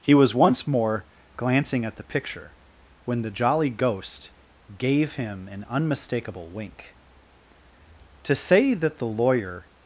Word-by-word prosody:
He 145 - +5
was 140 -3 +7
once 125 0 +4
more 110 -7 0 0.3
glancing 125 0 0
at 110 - -8
the - - -14
picture, - - -7 0.5
when 120 -1 -2
the 110 -1 -6
jolly 140 +8 +1
Ghost 115 -5 -4 0.5
gave 145 +5 +1
him 105 -9 -8
an 100 +1 -12
unmistakable 120 - -3
wink. 100 -5 -14 1.3
To 145 - +1
say 195 - +4
that 160 -7 -2
the 120 - -4
lawyer 115 -5 -1
125 Hz, 135 wpm, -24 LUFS, 110-140 Hz, 1.3 s, was